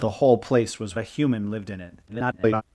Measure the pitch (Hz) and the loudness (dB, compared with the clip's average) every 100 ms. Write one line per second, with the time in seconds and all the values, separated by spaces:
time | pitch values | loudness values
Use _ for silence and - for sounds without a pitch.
0 | 110 - 135 117 - 127 110 - 107 95 | -4 2 6 6 4 0 0 -6 -8 -8
1 | 104 - 147 113 104 110 98 92 87 - | -8 -2 0 0 -4 -8 -8 -12 -14 -18
2 | _ 110 123 - 113 110 - | _ -6 -6 0 0 0 -4